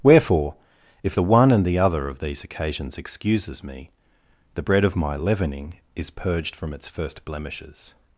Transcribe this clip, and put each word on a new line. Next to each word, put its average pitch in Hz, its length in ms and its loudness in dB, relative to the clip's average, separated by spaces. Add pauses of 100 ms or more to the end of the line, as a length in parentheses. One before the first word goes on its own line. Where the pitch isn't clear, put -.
Wherefore, 98 520 6 (480)
if 98 120 -2
the 98 100 0
one 113 280 6
and 104 140 4
the 90 140 0
other 82 300 2
of 67 100 -10
these 73 260 -8
occasions 76 520 -8
excuses 95 680 -4
me, 67 280 -16 (640)
the 76 80 -6
bread 98 220 4
of 90 120 0
my 73 200 -2
leavening 78 640 -4 (160)
is 82 160 -8
purged 85 440 -4
from 78 180 -8
its 71 160 -14
first - 360 -10
blemishes. 76 680 -12 (240)